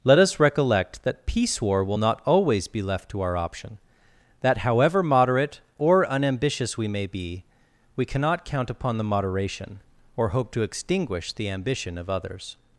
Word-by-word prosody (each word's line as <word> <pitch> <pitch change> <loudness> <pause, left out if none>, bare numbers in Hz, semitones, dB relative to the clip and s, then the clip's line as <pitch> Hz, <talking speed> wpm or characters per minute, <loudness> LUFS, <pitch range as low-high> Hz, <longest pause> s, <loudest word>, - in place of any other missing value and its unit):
Let 135 +2 +8
us 195 0 +6
recollect 140 -10 +3
that 130 0 -4
peace 235 - 0
war 95 -3 +2
will 100 +2 -2
not 110 +1 +1
always 145 - +3
be 110 - -6
left 95 -1 -5
to 100 - -7
our 90 -2 -2
option; 90 +5 -7 0.6
that 130 -2 +3
however 125 - +3
moderate 130 -2 +3 0.2
or 180 +5 +5
unambitious 135 -2 -1
we 110 -2 -2
may 100 -1 -3
be, 90 -1 -9 0.5
we 130 - -1
cannot 155 +7 -1
count 130 -4 -3
upon 125 -1 -3
the 110 - -3
moderation, 100 0 -3 0.3
or 115 - 0
hope 130 -4 -2
to 115 - -2
extinguish 110 - -3
the 105 -4 -5
ambition 95 -2 -5
of 85 - -11
others. 95 0 -7
115 Hz, 170 wpm, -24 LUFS, 95-140 Hz, 0.6 s, Let